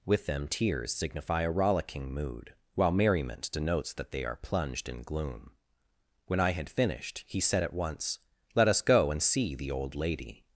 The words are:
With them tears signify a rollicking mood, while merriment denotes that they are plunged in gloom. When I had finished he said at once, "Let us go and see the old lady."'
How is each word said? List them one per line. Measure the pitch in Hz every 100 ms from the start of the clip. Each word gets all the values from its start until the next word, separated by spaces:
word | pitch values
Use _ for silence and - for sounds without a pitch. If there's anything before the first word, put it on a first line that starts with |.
With | - 101
them | - 71 73
tears | - 113 69 58
signify | - 80 78 - 82
a | 82
rollicking | 85 98 90 - 71 67
mood, | 71 71 58 - - _
while | - 90
merriment | 90 107 90 64 58 -
denotes | 78 78 85 -
that | - -
they | 67
are | 60 60
plunged | - 98 73 64 -
in | 60
gloom. | 60 76 76 58 - _ _ _ _ _ _ _ _
When | 92
I | 92
had | 87 73
finished | - 117 60 - - -
he | 95
said | - 98
at | 85
once, | 87 82 78 - - _ _ _
"Let | - 107
us | 98
go | - 123 73
and | 76
see | - 139 104
the | 65 67
old | 67 67
lady."' | 71 82 78 - - _